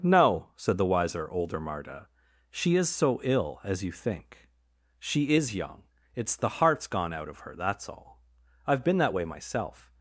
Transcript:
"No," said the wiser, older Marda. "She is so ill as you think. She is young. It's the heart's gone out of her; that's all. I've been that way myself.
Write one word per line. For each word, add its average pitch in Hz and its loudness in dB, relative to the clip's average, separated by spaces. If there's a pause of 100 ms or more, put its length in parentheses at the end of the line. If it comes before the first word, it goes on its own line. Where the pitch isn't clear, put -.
"No," 165 6
said 98 0
the 98 4
wiser, 85 0
older 85 -4
Marda. 73 -10 (420)
"She - 0
is 180 2
so 131 0
ill 113 0
as 95 -4
you 90 -4
think. - -8 (500)
She 147 0
is 139 2
young. 82 -8 (320)
It's 117 -4
the 117 0
heart's - 2
gone 85 -2
out 78 -8
of 76 -16
her; - -14
that's 87 -4
all. - -20 (440)
I've 139 2
been 180 2
that 120 2
way 90 0
myself. - -8